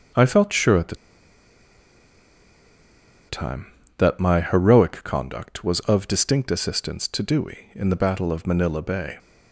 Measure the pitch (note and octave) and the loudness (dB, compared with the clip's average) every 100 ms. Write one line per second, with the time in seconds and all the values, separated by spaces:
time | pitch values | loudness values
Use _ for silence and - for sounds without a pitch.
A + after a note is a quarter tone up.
0 | _ - C3 G#3 G3+ - - F#2 E2 - | _ 2 4 4 2 0 2 2 0 -10
1 | _ _ _ _ _ _ _ _ _ _ | _ _ _ _ _ _ _ _ _ _
2 | _ _ _ _ _ _ _ _ _ _ | _ _ _ _ _ _ _ _ _ _
3 | _ _ _ - C2 C2+ - _ _ - | _ _ _ -10 -8 -10 -14 _ _ 0
4 | F2 - F#2 F2 E2 F#2 F#2+ A#2+ E2+ - | 0 2 2 2 2 2 6 6 6 -2
5 | - C#2 C2 - - - - F2 - G#2 | -6 -6 -6 -12 -12 -8 -4 -4 0 0
6 | F#2+ G2 - C3+ B2+ F2 - - - D2+ | 0 -4 0 -2 0 -4 -4 -6 -8 -10
7 | - - G#2 D3+ - - - - G2 F2+ | -8 -8 -2 -2 -2 -12 -18 -4 -2 0
8 | F#2+ F#2+ F2+ E2 F2+ F2 F2 D#2 - F#2+ | 0 0 -2 -2 -2 0 0 -2 -4 -6
9 | D#2 - _ _ _ | -8 -14 _ _ _